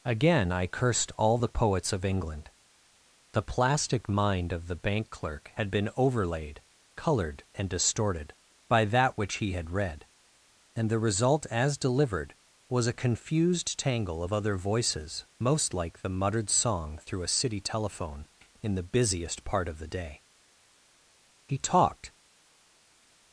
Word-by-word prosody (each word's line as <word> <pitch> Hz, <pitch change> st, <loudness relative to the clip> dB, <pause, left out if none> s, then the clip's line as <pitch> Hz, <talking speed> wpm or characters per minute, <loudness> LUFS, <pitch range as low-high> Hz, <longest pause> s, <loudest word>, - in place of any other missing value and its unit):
Again 120 Hz, -, +4 dB
I 90 Hz, 0 st, 0 dB
cursed 120 Hz, +5 st, +1 dB
all 110 Hz, +2 st, +3 dB
the 120 Hz, -2 st, -1 dB
poets 100 Hz, -5 st, +2 dB
of 100 Hz, -1 st, -2 dB
England. 80 Hz, -6 st, -4 dB, 0.8 s
The -, -, +2 dB
plastic 130 Hz, -1 st, +1 dB
mind 100 Hz, -3 st, +1 dB
of 85 Hz, 0 st, -7 dB
the 90 Hz, -, -5 dB
bank 105 Hz, +5 st, -2 dB
clerk 75 Hz, -5 st, -9 dB
had 110 Hz, -4 st, -2 dB
been 105 Hz, +1 st, 0 dB
overlaid, 85 Hz, -, 0 dB, 0.3 s
colored 75 Hz, -2 st, -1 dB
and 100 Hz, -2 st, -4 dB
distorted 90 Hz, -2 st, +1 dB, 0.3 s
by 110 Hz, -2 st, +5 dB
that 125 Hz, +4 st, +3 dB
which 100 Hz, -3 st, -2 dB
he 105 Hz, -4 st, -2 dB
had 85 Hz, -2 st, -6 dB
read, 90 Hz, -5 st, -4 dB, 0.7 s
and 115 Hz, -1 st, -1 dB
the 115 Hz, +1 st, +1 dB
result 120 Hz, +7 st, +3 dB
as 140 Hz, +5 st, +2 dB
delivered 125 Hz, -, 0 dB, 0.4 s
was 125 Hz, -1 st, +2 dB
a 120 Hz, -, 0 dB
confused 160 Hz, -, +1 dB
tangle 105 Hz, -, -1 dB
of 90 Hz, -, -5 dB
other 105 Hz, -1 st, 0 dB
voices 95 Hz, -4 st, -1 dB
most 140 Hz, +2 st, +2 dB
like 85 Hz, -1 st, -5 dB
the 95 Hz, -, -4 dB
muttered 100 Hz, +3 st, -1 dB
song 90 Hz, -8 st, +3 dB
through 95 Hz, -3 st, -6 dB
a -, -, -7 dB
City 100 Hz, +2 st, +2 dB
telephone 95 Hz, -8 st, -5 dB, 0.3 s
in 105 Hz, -4 st, -2 dB
the 95 Hz, -, -3 dB
busiest 90 Hz, -6 st, 0 dB
part 95 Hz, -4 st, -1 dB
of 80 Hz, -2 st, -9 dB
the 80 Hz, -, -11 dB
day. 85 Hz, -3 st, -9 dB, 1.3 s
He -, -, -2 dB
talked -, -, +3 dB
100 Hz, 145 wpm, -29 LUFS, 90-115 Hz, 1.3 s, by